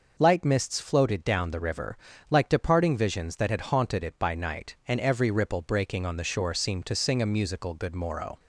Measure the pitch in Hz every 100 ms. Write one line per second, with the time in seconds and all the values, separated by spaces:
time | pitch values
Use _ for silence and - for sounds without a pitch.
0 | _ _ 160 180 143 131 - - - 147
1 | 127 98 98 95 85 82 82 78 53 -
2 | - - - 147 - 147 - 165 170 123
3 | 107 92 82 - 104 107 - 139 120 98
4 | 80 - 87 82 85 78 - - - 123
5 | 131 120 123 104 101 90 - 104 95 95
6 | 90 87 82 - 87 82 - 92 - 101
7 | - 127 107 107 95 92 90 80 90 90
8 | 85 78 50 -